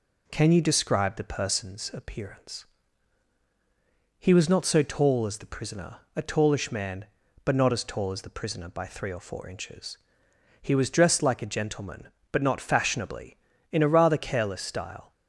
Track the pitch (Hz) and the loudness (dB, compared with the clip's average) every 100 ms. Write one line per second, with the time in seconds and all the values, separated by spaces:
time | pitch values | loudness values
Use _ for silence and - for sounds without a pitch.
0 | _ _ _ - 156 170 160 147 - 104 | _ _ _ 4 6 6 4 0 2 2
1 | 98 - 104 - 98 - 92 101 - - | 2 -2 -10 -4 -2 -2 -6 -12 -12 -10
2 | - - 95 - - - - _ _ _ | -12 -10 -12 -14 -16 -18 -18 _ _ _
3 | _ _ _ _ _ _ _ _ _ _ | _ _ _ _ _ _ _ _ _ _
4 | _ _ - 180 156 185 - 160 143 - | _ _ 6 6 6 2 4 2 2 2
5 | 143 127 110 104 - - 113 90 85 - | 2 2 -2 -6 -12 -10 -10 -10 -12 -16
6 | _ - - 160 151 143 - 113 98 95 | _ -8 -2 2 4 2 -2 -4 -6 -8
7 | 101 _ _ _ - 135 127 120 - - | -14 _ _ _ -2 2 4 2 -4 -4
8 | 98 95 - - 107 - 87 90 92 - | -4 -4 -10 -10 -8 -8 -10 -10 -10 -8
9 | 101 87 - - - 95 - - - - | -8 -8 -10 -12 -10 -12 -14 -14 -16 -16
10 | _ _ _ _ _ _ - 135 127 - | _ _ _ _ _ _ 0 0 2 4
11 | 170 - 143 117 107 107 107 - 98 73 | 4 6 2 0 -4 -6 -6 -8 -12 -14
12 | - _ _ 147 139 123 - 131 - - | -18 _ _ 0 0 -2 0 0 0 -4
13 | 95 60 65 _ _ _ _ 165 151 160 | -6 -10 -14 _ _ _ _ 2 4 6
14 | 165 151 - 127 104 92 - - 90 101 | 6 2 -2 -2 -2 -4 -8 -8 -10 -14
15 | - _ | -18 _